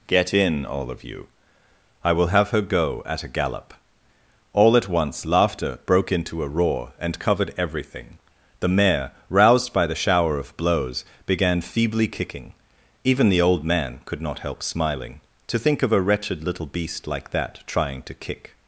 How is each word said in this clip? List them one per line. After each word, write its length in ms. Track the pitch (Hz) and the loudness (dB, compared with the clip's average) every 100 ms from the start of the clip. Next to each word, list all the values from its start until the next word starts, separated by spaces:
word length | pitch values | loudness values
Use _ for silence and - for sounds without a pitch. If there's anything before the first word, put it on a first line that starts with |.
| - | 2
Get 260 | 90 90 | 2 4
in, 320 | 101 95 76 | 2 2 0
all 260 | 60 69 62 | -4 -6 -6
of 120 | 60 | -10
you! 240 | 58 50 - _ _ _ _ _ _ _ | -12 -14 -16 _ _ _ _ _ _ _
I 100 | 87 | 0
will 140 | 85 87 | 2 4
have 220 | 101 101 | 2 2
her 120 | 110 | -2
go 420 | 98 92 78 60 | 0 0 0 -4
at 180 | - 78 | -8 -8
a 60 | 65 | -6
gallop!" 440 | 69 69 55 - - _ _ _ _ _ _ _ | -4 -4 -4 -14 -20 _ _ _ _ _ _ _
All 220 | 101 110 | 4 6
at 140 | 120 98 | 6 2
once 360 | 85 76 - | 0 0 -4
laughter 540 | 80 87 104 - 76 62 | 0 2 2 0 -8 -6
broke 260 | - 95 95 | 2 2 4
into 320 | 90 82 82 | -2 -2 -6
a 60 | 71 | -4
roar 420 | 78 85 67 62 - | 0 0 0 -6 -8
and 200 | 85 - | -8 -4
covered 340 | - 95 98 | -2 0 -2
everything: 640 | - 87 78 - 67 58 - _ _ _ _ | -2 -4 -6 -10 -16 -16 -20 _ _ _ _
the 80 | 92 | 0
mare, 440 | 95 101 76 67 - _ | 4 4 2 -4 -12 _
roused 440 | 92 107 123 - | 4 6 6 2
by 120 | 95 | 0
the 140 | 82 78 | 0 0
shower 400 | - 90 82 71 | 2 2 2 -2
of 160 | 67 | -6
blows, 480 | - 85 82 64 62 - - | -2 0 0 -2 -8 -14 -14
began 340 | - 92 92 87 | -4 0 2 0
feebly 480 | - 117 113 110 110 | 0 0 0 0 -2
kicking. 460 | - 87 69 60 - _ _ _ _ | -2 -8 -8 -16 -20 _ _ _ _
Even 240 | 131 131 110 | 0 4 4
the 140 | 90 | 6
old 240 | 87 87 | 4 2
man 340 | 78 85 67 62 | 0 -2 -2 -10
could 160 | - 76 | -10 -6
not 180 | 78 69 | -6 -6
help 240 | 76 64 | -8 -8
smiling. 560 | - 82 78 78 60 67 _ _ - | -8 -2 -2 -2 -8 -14 _ _ -6
To 120 | 117 | -2
think 240 | 151 147 | 0 0
of 80 | 120 | 2
a 100 | 104 | 2
wretched 440 | 92 104 - 87 | 2 0 0 -4
little 220 | 80 85 76 | -4 -4 -6
beast 380 | 87 80 - | -6 -6 -8
like 260 | - 71 - | -6 -8 -4
that 280 | 85 69 - - | -4 -4 -10 -4
trying 360 | - 76 65 | -2 -2 -6
to 100 | - | -12
kick! 420 | - - 65 - _ | -12 -10 -10 -12 _